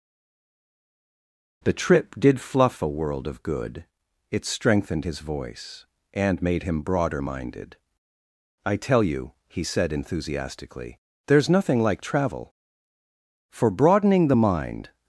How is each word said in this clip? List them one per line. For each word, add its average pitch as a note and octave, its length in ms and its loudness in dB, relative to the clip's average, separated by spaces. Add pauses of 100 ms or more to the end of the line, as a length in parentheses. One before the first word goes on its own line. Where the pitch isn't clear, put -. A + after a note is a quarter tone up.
(1600)
The - 80 2
trip - 460 0
did C3+ 220 4
Fluff - 420 0
a D#2 60 -2
world D2 380 -4
of C#2 160 -10
good A#1+ 420 -6 (480)
it G#2 140 -4
strengthened G2+ 580 0
his D#2 180 -8
voice, C#2+ 680 -12 (260)
and G2 260 0
made F2 220 0
him D#2+ 220 -4
broader E2 360 -2
minded. C2 600 -10 (880)
I G2+ 100 -2
tell A#2 300 0
you," C2+ 260 -4 (160)
he - 160 -6
said E2 300 -2
enthusiastically, C2+ 1040 -8 (280)
"there's C#3+ 220 6
nothing E3 320 2
like G#2+ 200 0
travel G#2+ 520 -4 (960)
for A#2 220 0
broadening F#3 560 4
the C3+ 100 4
mind! D2 540 0 (200)